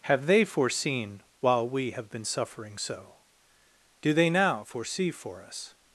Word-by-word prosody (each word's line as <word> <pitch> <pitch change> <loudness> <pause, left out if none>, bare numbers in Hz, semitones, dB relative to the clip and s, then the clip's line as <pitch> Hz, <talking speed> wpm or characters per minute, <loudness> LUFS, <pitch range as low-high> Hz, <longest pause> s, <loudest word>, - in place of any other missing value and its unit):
Have 140 0 +2
they 210 +6 +7
foreseen 125 - -1 0.2
while 125 -2 +3
we 130 -1 -3
have 110 -1 -10
been 110 -1 -11
suffering 105 -1 -5
so? - - -8 0.9
Do 150 0 +3
they 165 +1 +5
now 180 - +3
foresee 165 +10 -4
for - - -13
us?" - - -12
125 Hz, 150 wpm, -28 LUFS, 115-165 Hz, 0.9 s, they